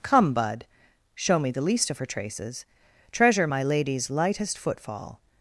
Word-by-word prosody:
Come, 250 - +5
bud, 115 -1 -3 0.5
show 185 - +2
me 135 -5 -2
the 135 +2 -5
least 210 - +2
of 150 - -9
her 130 - -6
traces, 110 +1 -8 0.5
Treasure 230 -8 +5
my 135 -3 -1
lady's 135 -3 -1
lightest 190 +7 -1
footfall! - - -8
140 Hz, 155 wpm, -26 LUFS, 125-185 Hz, 0.5 s, Come